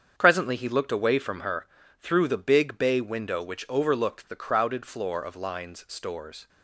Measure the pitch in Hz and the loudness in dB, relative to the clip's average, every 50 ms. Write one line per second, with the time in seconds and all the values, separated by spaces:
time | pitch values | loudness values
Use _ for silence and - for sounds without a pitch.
0 | _ _ _ _ - 175 165 185 135 120 127 110 123 120 117 135 139 - 120 104 | _ _ _ _ 8 8 8 6 0 -2 -4 -4 -4 0 0 0 0 0 -2 2
1 | 107 113 131 139 - - 98 90 - 101 90 82 - _ _ _ - - _ _ | 2 2 2 2 0 -4 -8 -6 -6 -6 -6 -6 -8 _ _ _ -20 -20 _ _
2 | - - 170 180 175 135 123 98 90 - 139 147 151 143 117 _ 135 127 127 127 | -6 0 2 2 2 2 0 -4 2 4 4 4 4 2 -2 _ 0 2 2 2
3 | 117 104 113 113 110 98 95 85 87 87 92 - - - 123 139 151 151 139 120 | 0 -2 -6 -6 -4 -4 -4 -4 -4 -6 -8 -10 -8 -2 -2 0 2 2 2 2
4 | 117 104 - - - _ - _ - - 123 110 113 117 127 123 - - - 117 | 0 -2 -2 -8 -16 _ -14 _ -4 0 2 2 2 0 -2 -6 -10 -10 -8 -6
5 | 104 92 85 87 - 87 92 92 92 95 90 90 87 87 87 - - _ - - | -4 -2 -2 -4 -6 -6 -10 -8 -6 -6 -6 -6 -10 -10 -14 -18 -16 _ -16 -10
6 | - 95 85 82 78 78 - - - _ _ _ | -8 -8 -8 -8 -10 -12 -16 -18 -20 _ _ _